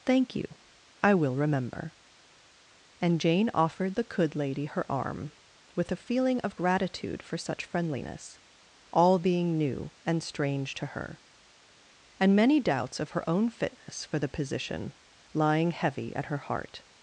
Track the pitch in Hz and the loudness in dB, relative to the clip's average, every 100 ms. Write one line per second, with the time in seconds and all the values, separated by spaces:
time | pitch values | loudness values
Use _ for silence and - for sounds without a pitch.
0 | - 262 254 - - - _ _ _ - | 4 2 2 -2 -8 -12 _ _ _ 0
1 | 196 196 143 131 151 139 123 - 160 - | 4 4 2 2 2 0 -2 -8 -12 -14
2 | _ _ _ _ _ _ _ _ _ - | _ _ _ _ _ _ _ _ _ -2
3 | 175 170 165 170 226 - 160 - 190 190 | 2 4 4 4 2 2 0 0 -4 -2
4 | 226 - 160 147 139 143 147 - - 135 | -4 0 0 0 -4 -4 -4 -4 -2 -2
5 | - 139 147 - _ _ - - 175 185 | -4 -6 -10 -12 _ _ -10 -6 -4 -6
6 | - 247 262 254 202 - 180 185 180 - | -2 0 0 0 -4 -2 0 0 -2 -6
7 | - - - 170 - - - 175 170 131 | -8 -8 -8 -8 -6 -8 -4 -4 -2 -4
8 | 73 - - - - _ _ - - 147 | -6 -12 -16 -20 -20 _ _ -20 -2 4
9 | 175 185 185 175 175 160 147 - 151 - | 6 6 4 2 2 2 0 -2 -8 -8
10 | - 165 - - 143 139 135 - 143 - | -2 -2 -2 -4 -2 -2 -4 -6 -8 -8
11 | - - _ _ _ - _ _ - _ | -10 -12 _ _ _ -20 _ _ -20 _
12 | - - 190 202 233 302 202 131 - - | -20 2 6 6 6 4 2 0 -2 -6
13 | 151 170 - 175 226 - - - - - | -4 -4 0 0 0 -2 -6 -6 -16 -14
14 | - 151 143 - 135 123 - 80 107 - | -6 -4 -2 -4 -4 -4 -6 -6 -8 -12
15 | _ _ - 156 151 156 170 160 160 131 | _ _ -6 0 2 2 2 0 -2 -2
16 | 117 - - 143 - 113 - - - _ | -6 -6 -6 -8 -4 -6 -6 -18 -20 _